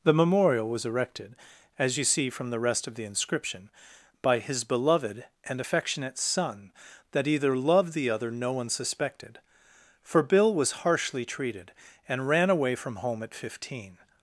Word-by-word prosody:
"The 155 - +7
memorial 165 - +4
was 115 0 -4
erected, 120 +1 -4 0.4
as 130 0 +1
you 145 - 0
see 135 0 +4
from 125 - -8
the 115 -1 -3
rest 120 0 0
of 125 - -11
the 115 - -8
inscription, 100 -1 -3 0.5
'by 125 -3 +4
his 125 +2 -3
beloved 125 -1 +1 0.2
and 130 -1 -6
affectionate 135 -2 -2
son.' 105 - -1 0.4
That 140 0 0
either 145 -3 +2
loved 165 +5 +4
the 135 -6 0
other 115 +1 -3
no 125 +2 -3
one 125 -2 -5
suspected, - - -4 0.6
for 165 - +4
Bill 200 +6 +5
was 145 - 0
harshly 145 -7 +1
treated, 115 -10 -7 0.3
and 130 +2 -3
ran 175 +5 +5
away 135 -9 +2
from 130 -6 -8
home 115 +1 -5
at 115 - -11
fifteen. 100 -9 -11
130 Hz, 165 wpm, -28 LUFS, 115-150 Hz, 0.6 s, The